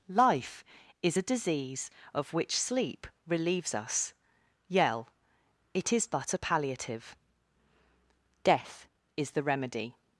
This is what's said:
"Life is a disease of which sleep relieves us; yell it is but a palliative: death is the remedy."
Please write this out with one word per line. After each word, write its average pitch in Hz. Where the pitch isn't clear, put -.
"Life 190
is 175
a 190
disease 151
of -
which -
sleep 247
relieves 170
us; -
yell 131
it -
is 233
but -
a 185
palliative: 135
death -
is 147
the 147
remedy." 127